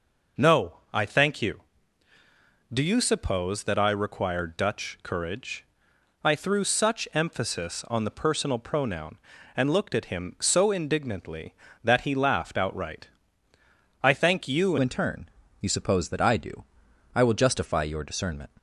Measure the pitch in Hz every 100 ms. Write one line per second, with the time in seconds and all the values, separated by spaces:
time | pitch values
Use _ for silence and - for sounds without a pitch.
0 | _ _ _ - 147 151 87 - _ 110
1 | 104 139 147 - 104 78 _ _ _ _
2 | _ _ _ _ _ _ _ 117 156 240
3 | - 214 - 95 90 104 - 104 104 104
4 | 101 - 95 87 85 82 101 - - -
5 | - 90 85 98 - - _ _ _ _
6 | _ _ 151 151 190 202 190 - 220 226
7 | - 151 160 - 120 - 85 - - 117
8 | 107 - 160 151 143 120 - 156 131 85
9 | 78 - - - - - 139 175 - 117
10 | - 90 90 - - 175 208 196 151 151
11 | 135 95 - 80 - _ - - 117 123
12 | 147 135 135 101 - - 95 90 82 78
13 | - _ _ _ _ _ _ _ _ _
14 | - 143 165 185 - 139 190 147 127 -
15 | 147 - - - _ _ 98 98 - 95
16 | 82 90 101 110 - - - _ _ _
17 | _ 120 123 104 127 - 90 82 76 76
18 | 73 - 92 71 69 _